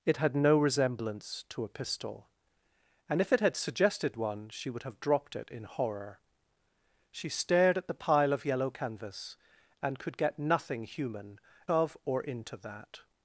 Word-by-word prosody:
It 160 -2 +3
had 155 -3 +1
no 145 +1 +7
resemblance 125 -7 0
to - - -5
a - - -7
pistol, - - -6 0.8
and 150 +5 +2
if 190 - -1
it 255 - +7
had 195 -3 +3
suggested 185 - +1
one 105 -1 -4
she 125 - -7
would 120 -2 -7
have 125 -6 -11
dropped 145 0 +1
it - - -8
in 120 -2 -11
horror. 105 -3 -5 0.9
She - - -7
stared 180 +1 +5
at 185 - -3
the - - -4
pile 145 -3 +4
of 140 - -3
yellow 130 -1 0
canvas 110 -7 -8 0.5
and 135 -1 -3
could - - -8
get 150 0 0
nothing 145 -6 0
human 105 -4 -8 0.3
of 160 -2 +2
or 130 -1 -1
into 120 -6 -8
that. - - -13
135 Hz, 170 wpm, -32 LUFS, 115-150 Hz, 0.9 s, no